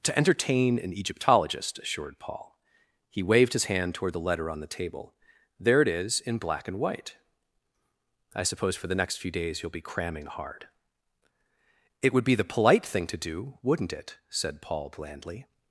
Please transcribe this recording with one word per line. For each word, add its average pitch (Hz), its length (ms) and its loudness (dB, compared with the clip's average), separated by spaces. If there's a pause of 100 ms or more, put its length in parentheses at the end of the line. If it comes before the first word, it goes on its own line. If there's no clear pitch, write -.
"To - 140 0
entertain 127 600 2
an 92 140 -6
Egyptologist," - 840 2
assured 71 400 -8
Paul. - 420 -12 (500)
He - 120 -4
waved 113 320 6
his - 120 0
hand 92 280 0
toward 92 200 -2
the 85 60 -4
letter 82 300 0
on 78 100 -6
the 76 80 -10
table. - 460 -8 (460)
"There 120 220 6
it 143 60 4
is 90 340 -2
in 117 180 -4
black 80 280 -4
and 95 120 -6
white." - 380 -6 (1160)
"I - 100 -4
suppose 95 320 -2
for - 120 -10
the 90 80 -2
next 95 220 0
few - 120 -8
days 85 320 -4
you'll 85 80 -8
be 82 120 -10
cramming 80 440 -6
hard." - 440 -12 (1300)
"It 131 120 4
would 127 100 4
be 131 120 4
the 104 100 2
polite 123 400 6
thing 90 220 -2
to - 100 -6
do, 87 440 -8
wouldn't 123 320 0
it?" - 240 -12 (100)
said 76 340 -6
Paul 73 280 -6
blandly. 78 560 -12 (240)